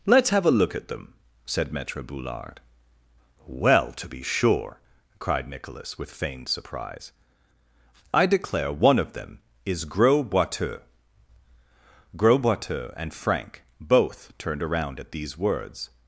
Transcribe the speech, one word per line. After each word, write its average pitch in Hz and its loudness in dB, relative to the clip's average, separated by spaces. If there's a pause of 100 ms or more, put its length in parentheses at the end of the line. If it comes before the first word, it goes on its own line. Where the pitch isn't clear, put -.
"Let's 135 6
have 196 2
a 165 8
look 101 4
at - -8
them!" 50 -12 (320)
said 78 -4
Maître 69 -8
Boulard. 62 -10 (880)
"Well, 69 2
to - -12
be 65 -12
sure!" 69 0 (400)
cried 67 -2
Nicholas, - -14
with 73 -8
feigned 65 -8
surprise; - -10 (1000)
"I 165 4
declare 101 0
one 101 6
of - -2
them - -12 (260)
is 87 -2
Gros 123 4
Boiteux!" 90 0 (1400)
Gros 113 6
Boiteux 90 -2
and 80 -6
Frank - -2 (180)
both 98 2
turned 76 -4
around 78 -4
at - -14
these 73 -8
words. 78 -4 (180)